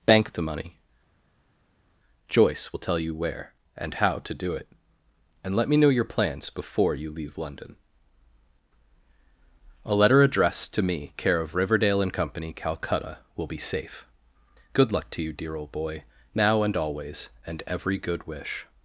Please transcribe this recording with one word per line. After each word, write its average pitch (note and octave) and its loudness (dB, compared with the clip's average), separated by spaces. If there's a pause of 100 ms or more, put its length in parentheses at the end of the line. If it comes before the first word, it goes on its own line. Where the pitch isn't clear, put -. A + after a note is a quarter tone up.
Bank A2 6
the - -4
money; D#2 -6 (1500)
Joyce F#2 4
will - -8
tell F2 -2
you D#2+ -2
where, D#2+ -6 (240)
and D#2+ -8
how - 2
to - -8
do F2+ -4
it; - -8 (760)
and F#2+ -4
let G#2 2
me D3 4
know D3 6
your A#2+ 2
plans D#2+ -2
before - 0
you D2+ -6
leave D2+ -8
London. D2+ -10 (2000)
A G#2 0
letter A2 8
addressed G2 2
to G2+ 0
me, E2+ -2
care F2 2
of D#2+ -6
Riverdale G2 2
and F#2+ 0
Company, D#2+ -4
Calcutta, - -4 (180)
will E2 -4
be D#2 -10
safe. - -6 (680)
Good C3 4
luck F2 -2
to - -6
you, D#2 -4
dear D#2+ -8
old D2+ -8
boy, D#2 -6 (300)
now G#2+ 4
and G#2 0
always, D2+ -4 (180)
and D#2+ -8
every F#2+ -2
good F2 -4
wish. - -10 (180)